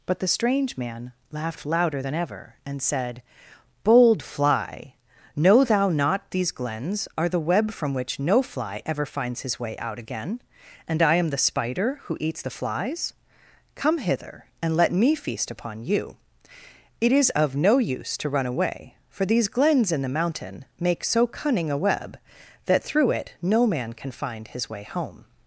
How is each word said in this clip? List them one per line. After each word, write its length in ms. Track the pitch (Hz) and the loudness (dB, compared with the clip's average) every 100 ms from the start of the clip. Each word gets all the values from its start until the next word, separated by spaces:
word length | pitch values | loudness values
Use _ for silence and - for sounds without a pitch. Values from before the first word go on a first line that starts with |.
But 140 | - 180 | -4 -2
the 80 | 180 | -2
strange 500 | - 240 269 269 - | 0 0 0 -2 -4
man 340 | 120 117 123 _ _ | -6 -8 -12 _ _
laughed 340 | 151 160 - | -6 -6 -6
louder 360 | - 165 170 143 | -2 0 0 0
than 140 | 135 | -2
ever 400 | 156 160 98 - _ 143 | -2 -4 -8 -14 _ -8
and 160 | 139 | -6
said, 400 | - 139 123 120 _ - - - _ _ | -2 -2 -4 -8 _ -20 -20 -20 _ _
"Bold 380 | - 240 240 185 | 6 8 8 6
fly, 720 | - - 143 127 82 - - _ _ _ - - | -2 0 4 4 0 -10 -16 _ _ _ -12 2
know 280 | 170 226 | 6 6
thou 260 | 277 208 196 | 6 4 2
not 400 | 151 143 196 _ | 2 0 -2 _
these 220 | 185 185 | -4 -4
glens 560 | - 123 110 143 208 - - | -4 -6 -4 -6 -6 -6 -4
are 120 | 170 | 0
the 120 | 170 | 0
web 320 | 156 185 214 | 2 2 2
from 220 | - 147 | -4 -4
which 260 | 135 127 - | -2 -4 -4
no 220 | 143 220 | 2 2
fly 400 | 262 - 104 104 - | 2 -6 -6 -6 -4
ever 200 | 147 143 | -4 -4
finds 360 | - 123 120 | -4 -6 -6
his 180 | 131 - | -8 -6
way 180 | 113 107 | -6 -6
out 200 | 117 110 | -8 -8
again, 420 | 113 117 123 240 _ _ - - - | -8 -8 -6 -8 _ _ -20 -20 -4
and 140 | 160 | 2
I 140 | 156 175 | 4 4
am 120 | 165 | 2
the 100 | 139 | 0
spider 600 | - - 120 131 220 285 | -2 -2 -4 -2 -4 -4
who 140 | - - | -8 -4
eats 220 | 156 160 | -4 -4
the 100 | - | -8
flies? 640 | - 120 110 202 339 - _ _ _ _ _ _ - | -6 -4 -4 -6 -6 -8 _ _ _ _ _ _ -2
Come 220 | 294 330 | 0 0
hither 460 | 190 139 - - - _ | 0 -2 -4 -16 -20 _
and 140 | 165 160 | 0 2
let 160 | 175 | 2
me 240 | 180 254 311 | 4 2 2
feast 360 | - 110 - | -4 -6 -6
upon 300 | 120 117 107 | -8 -10 -10
you. 340 | 120 196 - - _ _ _ - - - _ _ | -2 -2 -2 -14 _ _ _ -20 -20 -20 _ _
It 100 | 233 | 4
is 180 | 269 269 | 4 4
of 240 | 151 151 135 | 0 0 2
no 220 | 175 269 | 4 4
use 400 | 190 127 - - | 2 -4 -6 -6
to 120 | 147 | -2
run 160 | 135 127 | -2 -2
away, 500 | 127 185 - - _ _ | -2 -2 -4 -16 _ _
for 140 | - 190 | -4 2
these 220 | 226 208 | 2 2
glens 440 | 233 302 285 202 | 2 4 4 2
in 100 | 151 | 0
the 80 | 135 | 0
mountain 560 | 147 170 - 95 95 - _ | 0 -2 -4 -10 -12 -16 _
make 240 | 175 175 | 0 0
so 240 | - 233 240 | 0 2 2
cunning 420 | - 294 220 160 | 0 0 0 0
a 80 | 143 | 0
web, 400 | 190 123 - - _ - - - - | 0 -2 -4 -16 _ -20 -20 -12 2
that 180 | 131 | 2
through 280 | - 302 240 | 2 2 2
it 220 | 117 - - | 2 -4 -6
no 260 | 175 220 240 | 0 2 2
man 260 | 151 113 | 0 -4
can 180 | 117 139 | -8 -10
find 360 | - 135 113 107 | -6 -6 -6 -8
his 220 | 127 - | -8 -8
way 140 | 104 | -10
home." 440 | 104 175 131 90 - _ | -6 -6 -6 -10 -20 _